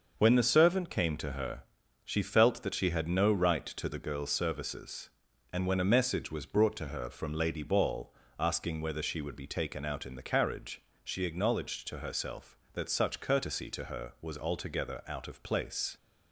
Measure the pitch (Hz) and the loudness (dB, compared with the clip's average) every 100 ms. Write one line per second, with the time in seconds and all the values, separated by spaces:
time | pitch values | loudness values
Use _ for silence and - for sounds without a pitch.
0 | _ _ 110 123 117 156 170 185 180 - | _ _ 6 6 6 8 6 6 -2 0
1 | 85 73 76 67 62 55 - _ _ _ | 0 0 -4 -4 -4 -6 -12 _ _ _
2 | - 107 95 113 117 117 101 - 92 82 | -2 -2 4 8 6 6 -6 0 0 0
3 | 80 90 101 101 87 80 - - - 73 | 2 4 4 6 4 2 -2 -6 -4 -4
4 | 73 73 71 - 85 78 71 55 50 - | -4 -4 -2 -2 -2 -2 -6 -8 -10 -12
5 | - _ _ _ _ 90 92 92 92 123 | -14 _ _ _ _ -2 0 2 4 4
6 | 123 87 - 78 76 104 110 - 73 71 | 4 -2 -2 -6 0 4 4 2 -6 -4
7 | 62 - 78 78 82 76 71 98 73 60 | -6 -6 -4 0 0 -2 0 2 2 0
8 | - _ _ - 82 - 90 80 80 73 | -8 _ _ -2 0 0 -4 -2 -2 -2
9 | - 80 71 67 67 - 80 73 73 71 | -4 -4 -6 -8 -6 -4 -4 -4 -4 -4
10 | 67 65 - 135 95 55 57 - _ _ | -6 -10 -2 0 0 -2 -10 -14 _ _
11 | - - 90 82 107 110 69 - - 71 | -10 -4 -2 0 0 0 -2 -8 -8 -8
12 | 71 65 65 55 - _ _ - 80 - | -6 -4 -6 -8 -14 _ _ -6 -4 0
13 | 101 - - 135 - - 57 - 69 64 | 0 -2 0 0 0 -6 -6 -8 -6 -6
14 | 60 - 82 73 78 87 85 78 65 65 | -8 -8 -8 -4 -2 -2 -2 -2 -2 -6
15 | - 71 - 69 - 104 58 - - - | -6 -8 -8 -14 -2 -2 -2 -6 -6 -8
16 | _ _ _ | _ _ _